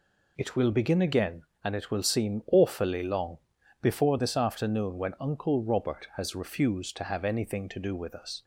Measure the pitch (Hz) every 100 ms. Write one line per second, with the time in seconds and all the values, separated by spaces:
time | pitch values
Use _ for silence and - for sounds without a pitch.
0 | _ _ _ - - 131 123 110 110 170
1 | 180 127 92 85 - _ 104 104 - 107
2 | - - 107 104 - 185 175 - 95 90
3 | 92 98 85 82 _ _ _ _ 131 -
4 | 147 135 120 135 117 - 110 107 101 90
5 | 92 - 139 147 - 139 110 107 78 76
6 | - - 92 92 90 - 135 95 90 -
7 | 90 92 101 113 104 101 98 - 98 92
8 | 85 - - -